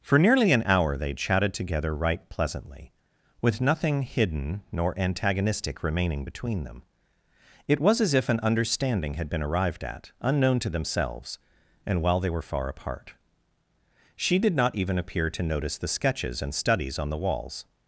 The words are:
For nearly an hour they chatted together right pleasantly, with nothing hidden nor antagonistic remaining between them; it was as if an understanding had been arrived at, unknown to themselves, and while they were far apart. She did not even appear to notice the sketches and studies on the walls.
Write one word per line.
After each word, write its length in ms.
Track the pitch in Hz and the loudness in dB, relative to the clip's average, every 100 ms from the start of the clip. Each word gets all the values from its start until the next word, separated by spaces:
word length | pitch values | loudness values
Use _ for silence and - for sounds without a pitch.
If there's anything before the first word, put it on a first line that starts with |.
For 160 | - 143 | 4 6
nearly 340 | 190 262 208 | 6 6 4
an 120 | 123 | 4
hour 320 | 98 92 80 67 | 4 4 4 0
they 160 | 71 | -4
chatted 400 | 71 - 95 101 | -4 0 0 0
together 420 | - 87 80 78 | -2 -2 -2 -2
right 320 | 73 82 85 _ | 0 0 -2 _
pleasantly, 640 | - 76 71 - 69 - _ _ _ _ _ | -4 -4 -4 -10 -16 -18 _ _ _ _ _
with 200 | 120 101 | 0 2
nothing 420 | 127 147 160 143 | 0 0 0 -2
hidden 600 | 131 - 101 78 69 98 - | -2 0 0 0 -4 -6 -6
nor 260 | 85 85 - | -2 -2 0
antagonistic 880 | 92 92 101 95 101 104 - - | -2 0 -2 0 0 -2 -6 -4
remaining 420 | 80 82 87 71 | -2 0 0 -2
between 400 | 69 - 120 101 | -6 -8 -6 -4
them; 200 | 65 60 _ _ _ _ _ _ _ - - | -6 -12 _ _ _ _ _ _ _ -16 0
it 120 | 147 | 2
was 200 | 160 233 | 4 4
as 120 | 202 | 4
if 160 | 139 - | 2 2
an 100 | 113 | 0
understanding 760 | 110 113 117 - 135 110 76 | 2 2 0 -2 0 0 -2
had 140 | 73 78 | -4 -2
been 140 | 82 | -2
arrived 400 | 73 85 92 - | 0 0 0 -2
at, 280 | 58 58 - _ | -10 -10 -16 _
unknown 400 | 123 143 131 123 | 0 2 4 2
to 80 | 104 | 0
themselves, 680 | 80 80 - 65 58 - - _ _ _ _ | -2 -2 -2 -2 -4 -12 -16 _ _ _ _
and 160 | - 92 | -2 0
while 200 | 85 90 | 2 2
they 80 | 92 | 0
were 120 | 82 | -4
far 280 | - 71 67 | -4 -4 -4
apart. 460 | - - 65 - - _ _ _ _ _ _ _ _ _ | -6 -8 -8 -12 -20 _ _ _ _ _ _ _ _ _
She 240 | - - 180 | -8 2 4
did 160 | 214 | 4
not 200 | 160 123 | 4 2
even 220 | - 92 90 | 2 0 0
appear 320 | 85 92 - | 0 0 0
to 140 | - | 0
notice 340 | 85 78 73 - | -2 0 -2 -4
the 100 | 87 | -6
sketches 540 | - 139 - 64 60 | -2 -2 -2 -6 -4
and 140 | 71 | -6
studies 420 | - - 110 67 67 | -2 0 0 0 -4
on 120 | 73 | -4
the 80 | 76 | -2
walls. 480 | 95 65 64 - - _ | -2 -4 -6 -14 -18 _